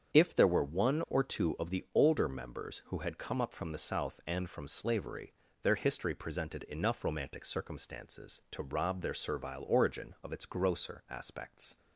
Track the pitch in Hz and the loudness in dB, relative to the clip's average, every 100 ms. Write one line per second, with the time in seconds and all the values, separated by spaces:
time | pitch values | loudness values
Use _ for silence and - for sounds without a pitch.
0 | _ 147 170 - 98 85 71 82 117 151 | _ 6 6 6 6 6 2 2 2 2
1 | 165 135 131 - 87 - 85 92 - - | 0 0 0 2 2 2 -2 -2 0 4
2 | 147 151 78 65 62 55 50 - - 87 | 4 4 0 -2 -8 -8 -8 -10 -6 -4
3 | 82 82 - 131 120 - 85 78 - 95 | -4 -6 -4 -2 -2 -4 -4 -4 -2 0
4 | 69 - - 87 90 - - - 113 113 | -2 -4 -4 -2 -2 -6 -6 -4 0 -2
5 | 62 53 52 _ _ _ 101 107 135 - | -2 -8 -10 _ _ _ 2 4 2 0
6 | 87 78 - 78 80 76 - 76 101 120 | -2 -2 -4 -4 -4 -6 -6 -2 0 0
7 | 87 76 67 - - - - 76 - 60 | -2 -2 -6 -8 -6 -6 -4 -8 -8 -10
8 | 52 - 52 - _ - 71 76 85 95 | -12 -14 -12 -14 _ -10 -4 0 0 0
9 | 80 71 - 71 67 67 - 120 98 - | -2 -2 -2 -2 -4 -8 2 4 4 2
10 | 55 - 73 78 - 92 92 85 - - | -12 -12 -8 -8 -6 0 2 2 -6 -10
11 | _ 65 - - - - - - _ | _ -10 -8 -10 -10 -12 -16 -16 _